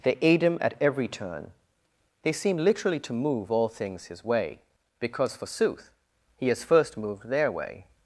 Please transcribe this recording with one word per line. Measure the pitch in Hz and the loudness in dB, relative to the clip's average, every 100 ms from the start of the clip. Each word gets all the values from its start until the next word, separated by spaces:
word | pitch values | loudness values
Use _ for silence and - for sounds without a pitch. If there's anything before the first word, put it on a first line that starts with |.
They | 131 127 | 0 2
aid | 160 165 | 4 6
him | 170 170 | 4 2
at | 120 - | -2 2
every | 147 135 117 | 0 2 -4
turn; | - 95 80 - - _ _ _ _ _ _ | -6 -8 -8 -12 -20 _ _ _ _ _ _
they | 160 | -4
seem | 156 202 175 | 0 0 2
literally | 175 220 196 156 | 2 2 0 -2
to | - | -4
move | 117 147 123 95 | -2 0 -2 0
all | 113 113 | 0 0
things | - 101 92 | -2 -8 -8
his | - 87 | -14 -12
way, | 110 117 82 - _ _ _ _ | -2 0 0 -8 _ _ _ _
because | 120 - 127 | -6 -2 -2
forsooth, | - 98 - 220 - - _ _ _ _ | -2 -12 -2 -2 -2 -16 _ _ _ _
he | _ 127 | _ 0
has | 117 | 0
first | - 165 143 - | 4 4 4 -6
moved | 107 98 113 | -6 -8 -4
their | 135 143 | 0 0
way. | 85 71 - - _ | -2 -8 -12 -20 _